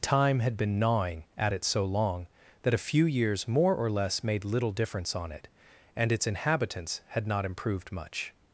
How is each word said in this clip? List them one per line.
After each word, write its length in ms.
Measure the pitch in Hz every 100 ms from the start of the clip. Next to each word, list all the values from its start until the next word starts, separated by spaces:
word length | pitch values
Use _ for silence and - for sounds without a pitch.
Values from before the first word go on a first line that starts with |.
Time 380 | - 139 139 135
had 180 | 120 107
been 220 | 107 101
gnawing 460 | 113 113 90 82 - -
at 160 | 104
it 120 | 95
so 200 | - 110
long 440 | 98 98 107 90 87 _ - _
that 120 | 127
a 40 | 113
few 280 | - 147 165
years 420 | 131 110 101 -
more 280 | 127 180 185
or 140 | 117
less 340 | 101 98 -
made 200 | 113 107
little 280 | 101 117 120
difference 420 | 101 113 104 87
on 180 | 92 85
it, 160 | 73 - _ - - - -
and 160 | 117
its 140 | 113 113
inhabitants 760 | 98 151 156 117 - 85 - -
had 200 | 120 107
not 180 | 101 98
improved 460 | 92 113 98 -
much. 420 | 92 78 - - _ _